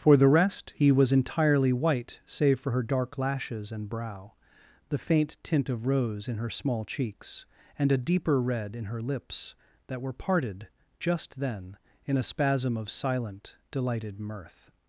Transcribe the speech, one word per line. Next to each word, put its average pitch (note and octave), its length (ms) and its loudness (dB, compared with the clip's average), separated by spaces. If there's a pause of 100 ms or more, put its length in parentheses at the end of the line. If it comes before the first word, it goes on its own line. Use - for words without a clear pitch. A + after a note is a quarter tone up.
For D3 160 8
the C3+ 100 8
rest, E3 480 2
he C#3+ 160 6
was C3 220 4
entirely C#3 580 4
white B2+ 520 -2
save C#3 340 2
for - 120 -6
her B2 120 0
dark B2+ 360 -2
lashes B2+ 520 -4
and G#2+ 200 -6
brow, A2 420 -8 (560)
the C#3+ 100 -2
faint D#3 460 0
tint C#3+ 240 0
of A#2 180 -4
rose A#2+ 400 0
in A#2 120 -4
her A#2 100 -4
small A2+ 380 -4
cheeks, - 580 -8 (340)
and C#3+ 140 2
a C3+ 60 2
deeper D3+ 420 2
red A#2 340 -2
in A#2 120 -8
her A2+ 160 -6
lips - 540 -8 (320)
that C3 120 -8
were C3 140 -6
parted A2+ 540 -2 (320)
just E3+ 400 -4
then G2+ 360 -6 (300)
in C#3 100 0
a B2+ 80 0
spasm C3 540 0
of G#2+ 120 -8
silent, A#2+ 680 -6 (140)
delighted A2 500 -4
mirth. G#2 500 -12 (160)